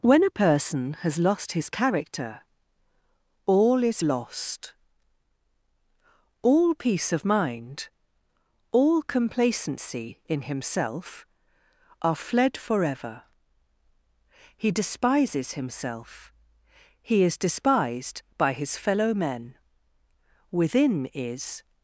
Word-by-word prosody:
When 275 +8 +8
a 390 - +3
person 145 -7 +2
has 165 -2 -1
lost 190 +4 +1
his 160 -3 -1
character 260 +3 -2 1.0
all 225 +6 +5
is 230 -6 +1
lost, 130 -7 -3 1.7
all 325 +8 +5
peace 235 - 0
of 165 +2 -2
mind, 140 - -2 0.8
all 310 +7 +4
complacency 230 - -2
in 150 -4 -4
himself, 135 -3 -3 0.8
are 165 -1 +1
fled 250 - +1
forever. 135 - -3 1.3
He 215 -1 0
despises 215 - +1
himself; 120 -2 -8 0.7
he 205 -5 +3
is 170 - +1
despised 180 - 0
by 135 -1 +2
his 140 +1 -3
fellow 215 +2 +1
men. 130 - -5 0.9
Within 175 - +2
is 125 +1 -7
175 Hz, 90 wpm, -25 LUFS, -, 1.7 s, When